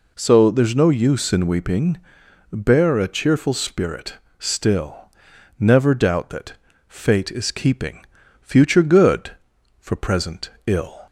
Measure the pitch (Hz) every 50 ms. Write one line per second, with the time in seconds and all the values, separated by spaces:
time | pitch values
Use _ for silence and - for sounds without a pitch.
0 | _ _ _ - - - 123 113 110 110 101 131 120 110 117 131 151 170 147 113
1 | 113 135 143 117 - - 104 92 90 87 87 87 87 - 90 101 147 180 160 -
2 | _ - _ _ _ _ _ _ _ _ - 107 104 - 120 147 175 170 143 110
3 | 98 95 - - - 147 160 147 - 143 127 - - - _ - 90 85 78 -
4 | - - - - _ _ _ _ - - - - - 113 101 87 76 73 - -
5 | - _ _ _ _ _ _ - _ _ _ _ 107 107 123 131 131 143 139 123
6 | - 92 87 85 - _ - 76 - - - _ _ _ _ _ _ _ - -
7 | - - 107 98 92 - - 123 107 - - - - 135 131 - - 71 - -
8 | _ _ _ _ _ _ _ _ _ - - 131 151 - - 180 165 151 165 196
9 | 185 113 71 57 _ - - _ _ _ _ _ _ _ _ _ _ - 90 -
10 | - - 95 90 - 85 82 - - - _ _ _ - 101 87 80 76 - -
11 | - _